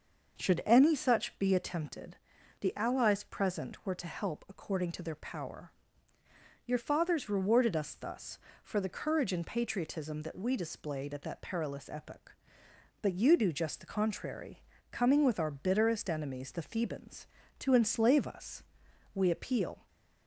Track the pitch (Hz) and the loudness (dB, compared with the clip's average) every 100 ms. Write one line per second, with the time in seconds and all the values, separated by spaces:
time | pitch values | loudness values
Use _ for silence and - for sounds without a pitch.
0 | _ _ _ - - 175 - 240 302 302 | _ _ _ -6 2 2 6 8 8 4
1 | - 240 - _ 190 185 - 165 147 - | 2 2 0 _ 2 2 0 -6 -6 -10
2 | - 180 _ _ - _ 196 - 226 262 | -14 -16 _ _ -20 _ -4 0 0 4
3 | 226 202 - - 196 175 135 - - 185 | 4 2 -4 -2 -2 -2 -8 -6 -6 -6
4 | 170 - 196 151 - - - 190 180 165 | -6 -4 -4 -4 -10 -18 -4 -2 -2 -4
5 | 160 151 - 160 135 - 170 _ _ _ | -8 -8 -8 -8 -8 -10 -16 _ _ _
6 | _ _ _ - - _ - 240 - 294 | _ _ _ -20 -20 _ -2 -2 2 0
7 | 339 330 - 196 190 233 240 160 147 - | 2 0 0 -2 4 4 4 0 -6 -10
8 | - - - - - - - 214 190 - | -10 -10 -14 -18 -20 -20 -4 -4 -4 -4
9 | 302 320 220 170 170 233 240 202 156 - | -2 0 0 -2 -4 -4 -4 -4 -6 -6
10 | 151 151 156 - 226 254 165 - 151 139 | -6 -6 -6 -6 -4 -2 -4 -8 -6 -6
11 | 139 143 160 - - 180 151 139 - 147 | -6 -6 -8 -10 -6 -4 -4 -6 -8 -12
12 | - - - - _ - - - _ _ | -12 -18 -20 -20 _ -20 -20 -20 _ _
13 | 202 180 247 330 202 147 160 - - - | -2 2 4 6 4 2 -4 -6 -6 0
14 | 220 - 147 120 92 - - - _ - | 0 -2 -8 -8 -10 -14 -20 -20 _ 0
15 | 247 285 285 196 156 143 185 190 226 226 | 4 6 4 2 -2 0 0 4 2 0
16 | - 156 147 131 135 - - 226 233 - | -2 -4 -4 -6 -6 -8 -4 -4 -2 -6
17 | - - - - - - - 254 214 - | -12 -18 -20 -20 -20 -6 4 4 4 4
18 | 226 294 139 - - - - - - - | 6 6 2 -10 -14 -16 -18 -20 -20 -20
19 | - 196 185 170 - 247 165 - _ _ | -10 0 2 2 0 0 0 -6 _ _
20 | _ _ | _ _